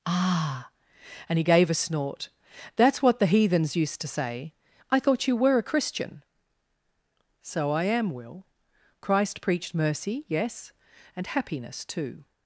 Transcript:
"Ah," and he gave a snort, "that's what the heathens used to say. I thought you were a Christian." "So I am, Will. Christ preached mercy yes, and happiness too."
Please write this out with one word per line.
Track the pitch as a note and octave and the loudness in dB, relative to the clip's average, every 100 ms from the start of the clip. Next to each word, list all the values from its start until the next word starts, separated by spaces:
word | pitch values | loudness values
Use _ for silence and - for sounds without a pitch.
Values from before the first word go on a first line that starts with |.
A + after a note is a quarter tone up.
"Ah," | - F3+ F#3 F3 D#3 C3 B2+ _ _ _ - - - | -2 0 2 0 0 -4 -10 _ _ _ -20 -20 -2
and | E3 | 0
he | |
gave | D#3+ E3+ E3+ | 4 6 6
a | |
snort, | E3 - D#3 C#3 - - _ _ - - | 2 -2 -2 -4 -6 -14 _ _ -20 -8
"that's | - B3+ - | 4 4 6
what | C4 A#3+ | 2 4
the | F#3 | 4
heathens | G#3+ G#3 E3+ D#3 | 4 4 2 2
used | F3 D3+ - | 0 -2 -4
to | D#3+ | -8
say. | - B2 A#2+ D#3 _ _ _ _ | -6 -6 -6 -10 _ _ _ _
I | C4+ | 2
thought | C#4 B3+ - | 2 2 0
you | |
were | A#3+ C4 C4 | 2 4 2
a | |
Christian." | - D4+ - - - C#3+ _ _ _ _ _ _ _ _ _ _ _ _ | 2 -2 -2 -6 -8 -10 _ _ _ _ _ _ _ _ _ _ _ _
"So | - E3+ D3 | -8 -2 0
I | D3+ | 0
am, | F#3 A#3 G#3+ | 0 0 -2
Will. | B2 A#2 F#3 - _ _ _ _ _ | -4 -10 -16 -20 _ _ _ _ _
Christ | - G3 G3+ - | 0 2 2 -2
preached | - F3 - | -2 -2 -2
mercy | E3 D#3 D3 - B3+ - | 0 0 0 -4 -6 -2
yes, | D#3 A#3 - - _ _ - - | -2 -2 -6 -20 _ _ -20 -14
and | - F#3 | -10 -4
happiness | C#4+ - D3 A#2+ - | -4 -4 -8 -8 -12
too." | - - C3+ - - _ | -10 -6 -6 -8 -20 _